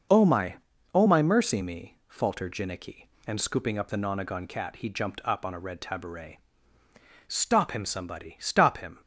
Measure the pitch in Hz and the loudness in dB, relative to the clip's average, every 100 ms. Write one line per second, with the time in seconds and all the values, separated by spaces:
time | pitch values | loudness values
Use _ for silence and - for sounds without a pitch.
0 | _ 208 196 117 90 - _ _ _ 180 | _ 6 8 6 2 -8 _ _ _ 4
1 | 208 165 151 226 - 104 90 85 - _ | 6 6 6 2 2 -2 -4 -8 -14 _
2 | _ - 107 - 92 - 95 87 - - | _ -2 -2 -2 -8 -6 -6 -8 -12 -18
3 | - _ - 107 - 131 120 104 101 104 | -20 _ -8 -6 -2 -2 -2 -4 -4 -4
4 | 101 98 95 92 92 - 92 - 113 98 | -4 -4 -6 -8 -8 -8 -10 -8 -8 -4
5 | 104 - - - 95 90 92 87 - 92 | -6 -4 -4 -4 -6 -8 -10 -10 -8 -8
6 | 85 85 78 - _ _ _ _ _ _ | -8 -12 -14 -20 _ _ _ _ _ _
7 | _ - _ - - 233 - 107 98 95 | _ -20 _ -6 2 2 2 -4 -6 -8
8 | 90 82 82 - - - 147 - 87 - | -8 -12 -14 -10 0 4 4 4 -14 -16